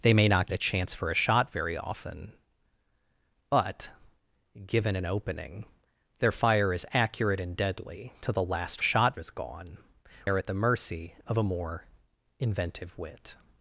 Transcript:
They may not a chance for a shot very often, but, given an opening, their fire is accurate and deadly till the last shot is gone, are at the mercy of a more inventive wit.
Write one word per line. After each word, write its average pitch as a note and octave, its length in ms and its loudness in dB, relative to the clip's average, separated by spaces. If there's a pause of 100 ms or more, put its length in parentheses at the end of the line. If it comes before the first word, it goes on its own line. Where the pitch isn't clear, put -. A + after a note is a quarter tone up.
They A#2 120 8
may G#2+ 140 8
not F#2 240 4
a F#2 60 -2
chance - 360 -2
for - 160 -4
a E2 60 -2
shot A#2+ 360 2
very E2 240 -2
often, - 580 -10 (1160)
but, A2 400 0 (760)
given G#2+ 300 0
an F#2 100 -2
opening, F2 600 -6 (540)
their A2+ 120 4
fire G#2 400 4
is F2+ 220 -2
accurate G#2+ 460 2
and F2+ 160 -6
deadly G2 640 -6
till A#2+ 120 -2
the F#2+ 100 2
last F2 380 -2
shot A#2+ 360 2
is E2 120 -10
gone, E2+ 480 -10 (500)
are G2 100 2
at F#2+ 100 -2
the F#2+ 80 -4
mercy G2 600 0 (120)
of A2+ 120 2
a A2 60 4
more F2 420 -2 (540)
inventive F#2 580 -2
wit. D2+ 380 -12 (240)